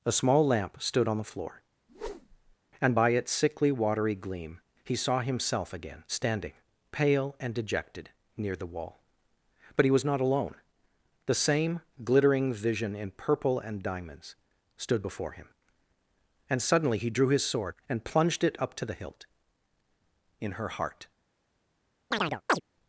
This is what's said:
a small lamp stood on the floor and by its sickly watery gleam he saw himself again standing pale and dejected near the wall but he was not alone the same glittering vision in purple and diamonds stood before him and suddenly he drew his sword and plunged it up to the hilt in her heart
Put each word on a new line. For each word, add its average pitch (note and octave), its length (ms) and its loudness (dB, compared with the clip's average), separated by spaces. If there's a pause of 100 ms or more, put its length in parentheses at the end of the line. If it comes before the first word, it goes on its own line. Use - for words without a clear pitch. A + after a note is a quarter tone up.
a A#2+ 80 0
small C3+ 340 4
lamp A2+ 360 0
stood A#2 260 0
on G#2+ 120 -2
the G#2+ 40 -6
floor - 380 -10 (1200)
and B2+ 160 4
by A#2 180 4
its A#2+ 200 0
sickly D3 400 2
watery G#2+ 420 0
gleam F2+ 460 -8 (240)
he B2 120 -4
saw B2+ 260 0
himself A#2+ 520 -2
again D#2 320 -12
standing G#2 480 -2 (380)
pale C#3 480 2
and A#2+ 160 -6
dejected G2 560 -4 (260)
near G2+ 180 -2
the F2 120 -8
wall E2 320 -10 (760)
but C#3 100 4
he C3+ 60 4
was C3 140 4
not C#3+ 160 0
alone C3 320 0 (720)
the C3 80 2
same D#3+ 480 0 (220)
glittering C3+ 500 4
vision G#2+ 420 -2
in G2+ 140 -6
purple C3+ 500 0
and G#2 220 -8
diamonds F2+ 540 -8 (420)
stood A2+ 240 0
before F#2+ 320 -6
him - 160 -18 (1000)
and C3 120 2
suddenly D3+ 360 2
he A#2 120 -2
drew B2+ 200 4
his C#3 160 2
sword G2+ 300 -4 (120)
and A#2 160 -4
plunged D#3+ 400 2
it D#3+ 160 0
up - 140 -4
to - 120 -8
the G2+ 140 -8
hilt - 260 -12 (1160)
in G#2+ 100 -4
her G#2 160 -6
heart - 380 -6 (1800)